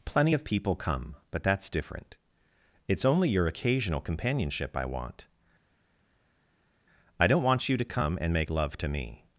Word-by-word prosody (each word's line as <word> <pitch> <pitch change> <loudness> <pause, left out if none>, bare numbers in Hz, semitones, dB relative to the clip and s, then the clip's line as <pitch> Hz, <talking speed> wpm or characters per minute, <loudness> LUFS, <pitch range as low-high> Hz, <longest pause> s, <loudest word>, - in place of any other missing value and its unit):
Plenty 150 +2 +4
of 150 -1 +1
people 100 -3 0
come, 75 0 -5
but - - -5
that's 95 0 +2
different. - - -7 0.7
It's - - 0
only 170 +7 +5
your 90 -5 +2
occasional 100 - 0
companionship 85 - -2
I 65 - -1
want. 65 -1 -8 1.9
I - - +7
don't - - +4
want 130 +1 +3
you 130 - +3
to 120 - -1
come 85 -5 -1
and 85 0 0
make 80 -1 0
love 80 +1 -2
to 85 -3 -3
me." 65 -5 -7
90 Hz, 160 wpm, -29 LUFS, -, 1.9 s, I